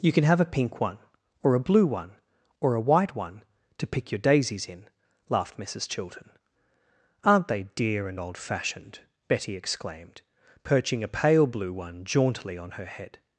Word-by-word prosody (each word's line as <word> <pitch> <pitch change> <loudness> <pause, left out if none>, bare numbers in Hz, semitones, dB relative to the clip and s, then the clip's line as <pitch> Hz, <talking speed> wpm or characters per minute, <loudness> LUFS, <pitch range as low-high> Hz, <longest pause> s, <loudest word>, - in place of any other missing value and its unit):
You 165 - +6
can 160 +1 +4
have 175 +3 +6
a 175 - +1
pink 125 -5 -2
one 100 -1 -1 0.5
or 135 - +5
a 125 - +4
blue 195 +10 +5
one 95 - -4 0.5
or 130 - +2
a 115 - 0
white 155 - +4
one 100 0 -9 0.3
to - - -4
pick 130 -2 -6
your 105 -3 -5
daisies 130 -9 +4
in,'' 90 +3 -17 0.4
laughed - - -2
Missus - - -6
Chilton. - - -9 0.9
"Aren't 205 -3 +6
they 100 - -2
dear 105 -4 -1
and 95 0 -9
old 90 0 -9
fashioned!" - - -6 0.3
Betty 95 - -1
exclaimed, 85 -2 -7 0.4
perching 130 -4 +1
a - - -8
pale 155 -1 +5
blue 100 -7 -6
one 90 0 -11
jauntily 115 -6 0
on 90 +1 -13
her - - -11
head. - - -14
115 Hz, 175 wpm, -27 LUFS, 95-145 Hz, 0.9 s, You